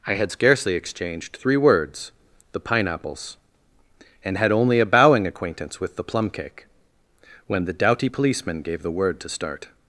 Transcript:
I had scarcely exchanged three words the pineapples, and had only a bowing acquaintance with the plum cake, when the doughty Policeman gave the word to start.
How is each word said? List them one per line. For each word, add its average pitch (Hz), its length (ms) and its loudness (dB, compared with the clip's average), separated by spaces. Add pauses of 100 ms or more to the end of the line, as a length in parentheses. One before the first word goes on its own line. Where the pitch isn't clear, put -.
I 101 80 0
had 101 160 -2
scarcely 120 460 2
exchanged 85 600 -8
three 135 220 0
words 95 540 2 (400)
the - 80 -8
pineapples, 85 800 -4 (880)
and 95 140 -4
had 107 140 2
only 120 280 4
a 113 60 6
bowing 120 420 6
acquaintance 82 520 -8
with 90 160 -6
the 87 80 -6
plum 110 260 -2
cake, - 380 -12 (800)
when 92 180 0
the 90 80 -6
doughty 117 360 2
Policeman 123 540 -2
gave 82 220 -6
the 85 80 -4
word 87 300 -2
to - 80 -12
start. - 400 -10 (200)